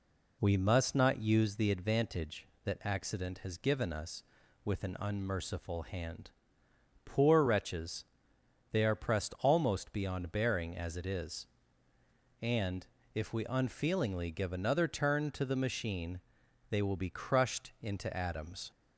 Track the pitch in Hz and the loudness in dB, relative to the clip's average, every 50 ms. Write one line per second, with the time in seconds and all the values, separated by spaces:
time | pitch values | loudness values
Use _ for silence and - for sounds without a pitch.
0 | _ _ _ _ _ _ _ _ - 101 101 95 95 101 113 131 131 - - 139 | _ _ _ _ _ _ _ _ 4 4 4 4 4 4 4 4 4 2 2 4
1 | 131 135 - - 110 107 110 110 110 104 101 107 110 101 101 92 92 107 110 113 | 4 4 2 0 2 4 6 6 4 4 2 0 2 2 2 0 0 0 2 2
2 | 117 - - 90 80 76 - - - _ _ _ _ 101 98 - - 104 98 95 | 0 0 -2 -4 -4 -4 -8 -14 -16 _ _ _ _ -4 -4 -2 -2 -2 -2 -2
3 | - - - 92 90 90 92 - - 95 87 - - 131 143 135 117 87 78 78 | -2 -6 -4 -4 -4 -4 -4 -6 -8 -8 -8 -2 0 0 0 2 0 -2 -2 -6
4 | 80 - - - _ _ _ _ _ _ _ _ _ 107 98 - - 92 92 - | -6 -8 -12 -14 _ _ _ _ _ _ _ _ _ -2 -2 -2 -2 -6 -4 -4
5 | 98 104 104 101 98 95 98 90 - - 101 90 - - 87 82 82 - - 90 | -4 -4 -2 -2 -2 -2 -4 -4 -4 -4 -8 -8 -6 -6 -6 -6 -6 -6 -6 -6
6 | 85 82 85 - - - _ _ _ _ _ _ _ _ _ _ _ _ _ - | -6 -6 -8 -10 -14 -20 _ _ _ _ _ _ _ _ _ _ _ _ _ -20
7 | _ - - - 139 151 160 160 147 123 107 98 - - 92 82 80 82 - - | _ -6 2 4 6 8 8 8 6 6 4 2 2 -2 -6 -6 -6 -6 -10 -12
8 | - _ _ _ _ _ _ _ _ _ _ _ _ _ - 110 110 110 107 - | -14 _ _ _ _ _ _ _ _ _ _ _ _ _ 0 2 2 2 2 0
9 | - - 113 104 - - - - - 135 156 170 156 120 98 90 - - - 107 | 0 0 2 2 0 -2 -6 0 4 4 4 6 4 2 0 0 -4 -6 -6 -4
10 | 95 95 92 90 87 85 - 104 110 120 104 87 82 82 87 90 87 85 80 87 | -2 -2 -2 -4 -4 -4 -2 0 2 2 2 0 -2 -4 -6 -6 -6 -6 -6 -6
11 | 82 92 98 90 80 78 - - - _ _ _ _ _ _ _ _ _ _ _ | -4 -4 -4 -4 -4 -6 -10 -12 -12 _ _ _ _ _ _ _ _ _ _ _
12 | _ _ _ _ _ _ _ _ - 117 120 117 98 92 90 92 - - _ _ | _ _ _ _ _ _ _ _ -2 0 0 2 2 0 -2 -4 -8 -12 _ _
13 | _ _ _ 110 117 - - 113 104 - 123 131 131 120 - - 143 156 185 190 | _ _ _ -4 -4 -2 -2 -4 -2 0 0 0 0 -2 -2 -2 -2 0 0 0
14 | 147 104 95 87 85 85 80 - 98 87 90 90 95 110 139 165 170 - - - | 0 0 0 -2 -2 -4 -2 -2 -2 -2 -2 -2 0 2 2 2 2 0 0 0
15 | 147 143 147 147 151 147 - - 143 127 135 131 131 123 - - - 113 98 90 | 0 2 2 2 0 -4 -2 -4 -2 0 0 0 0 0 -2 -2 -4 -2 -2 -2
16 | 82 85 92 90 _ _ _ _ _ _ _ _ _ _ 113 104 101 98 98 82 | -4 -4 -6 -8 _ _ _ _ _ _ _ _ _ _ 0 0 2 0 0 0
17 | 92 90 _ - - - 139 127 131 - - - - - - _ - 107 101 95 | -2 -4 _ -8 -2 2 4 4 4 4 0 -8 -10 -14 -18 _ -6 -6 -6 -4
18 | - 98 - 92 90 87 85 80 78 82 92 - - - _ _ _ _ _ | -4 -4 -2 -2 -2 -2 -2 -4 -8 -8 -10 -12 -12 -14 _ _ _ _ _